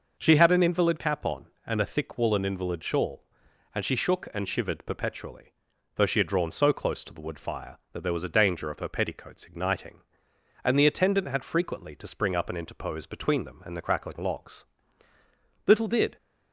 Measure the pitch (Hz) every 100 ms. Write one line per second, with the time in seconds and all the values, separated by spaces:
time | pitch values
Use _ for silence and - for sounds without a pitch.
0 | _ _ - 151 165 180 175 175 170 160
1 | 156 151 - 69 - _ - 107 101 -
2 | - - 117 104 98 92 92 85 - 147
3 | 92 69 _ _ _ _ _ 107 - 127
4 | - 180 - 104 101 - 95 82 - 95
5 | 113 - 76 - - _ _ _ _ -
6 | 101 110 85 95 82 - 147 - 92 78
7 | - - 78 76 - 71 65 - _ 90
8 | 87 85 85 110 104 87 76 76 85 -
9 | 107 - 80 - - 85 92 95 - -
10 | _ _ _ _ _ _ - 139 147 -
11 | 190 196 185 131 - 165 180 73 82 76
12 | 95 - 101 90 87 87 82 - 90 80
13 | - - - 147 71 65 - 87 - 90
14 | - - 92 73 - - - _ _ _
15 | _ _ _ _ _ _ - 214 220 233
16 | 104 - _ _ _